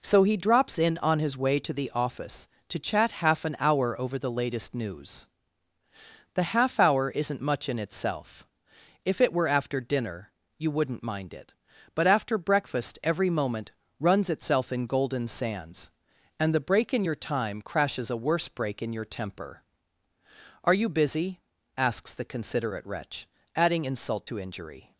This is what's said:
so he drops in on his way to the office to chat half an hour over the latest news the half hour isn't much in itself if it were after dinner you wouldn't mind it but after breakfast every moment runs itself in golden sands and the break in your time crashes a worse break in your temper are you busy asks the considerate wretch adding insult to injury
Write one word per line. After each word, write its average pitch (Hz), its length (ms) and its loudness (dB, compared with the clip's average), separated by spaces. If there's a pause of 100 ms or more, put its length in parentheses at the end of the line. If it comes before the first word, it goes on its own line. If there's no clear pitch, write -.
so 196 220 6
he 208 140 4
drops 226 420 2
in 165 200 2
on 156 200 2
his 147 180 -2
way 135 220 2
to 143 140 -6
the 135 180 -4
office - 560 -4 (220)
to 165 100 -4
chat 220 320 0
half 160 340 2
an 151 140 -2
hour 135 400 2
over 127 180 -2
the 127 140 -2
latest 120 420 -2
news 95 540 -6 (1040)
the 180 100 0
half 240 360 0
hour 139 320 6
isn't 147 300 -4
much 143 280 0
in 120 80 0
itself 98 680 -6 (600)
if 190 160 0
it 254 120 4
were 170 140 2
after 139 340 0
dinner 110 500 -2 (260)
you 151 140 -2
wouldn't 143 320 -2
mind 98 320 -6
it - 180 -18 (400)
but 165 140 2
after 208 320 2
breakfast 185 640 0
every 170 260 0
moment 131 440 -2 (260)
runs 185 280 4
itself 147 440 0
in 123 160 -2
golden 131 400 0
sands 95 640 -8 (480)
and 156 160 4
the 151 40 4
break 202 360 2
in 208 100 2
your 160 120 0
time 110 440 -2
crashes 131 500 0
a 123 80 0
worse 147 320 -2
break 107 360 -4
in 117 80 -4
your 110 140 -6
temper 92 580 -10 (1000)
are 180 120 4
you 214 140 2
busy 160 520 0 (360)
asks - 380 -2
the 123 100 -8
considerate 110 640 -4
wretch 95 400 -10 (300)
adding 170 280 2
insult 127 440 -4
to 117 120 -8
injury 87 600 -12